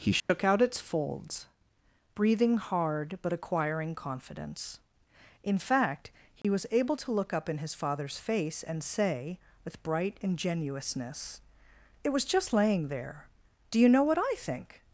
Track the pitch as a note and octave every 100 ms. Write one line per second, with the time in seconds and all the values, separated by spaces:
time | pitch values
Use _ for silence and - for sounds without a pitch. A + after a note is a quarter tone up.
0 | - F#3 - F3 G3 G3+ B3 - - E3
1 | C#3+ - - - - _ _ _ _ _
2 | _ - G#3 G#3+ A#3 A#3 - F3+ D#3+ D3+
3 | D3+ F#3 F3 E3+ - E3+ D3+ D#3+ D#3+ E3
4 | C#3+ C3 - - D3 - - - _ _
5 | _ _ - _ G3+ G3 - C4+ G3 C#3+
6 | - _ _ - G#3 G3 - A3+ B3+ D4+
7 | - G#3 F#3+ E3 D#3+ D#3 D#3 - D3+ C#3+
8 | C#3+ - - A3 D#3 - - D#3+ - -
9 | G3+ C3 C#3+ F3+ _ _ - - D#3+ D#3+
10 | F#3+ - G3 E3+ F3+ E3+ D3 C3+ - C3+
11 | B2 C#3+ - - - _ - - _ _
12 | D4 C4+ - F#4 F#4 A3 G#3+ G3 C#3+ C3+
13 | C3+ D3 - _ _ _ _ A3+ A#3+ C4
14 | D4 D#4+ B4+ A4+ - B2 - - _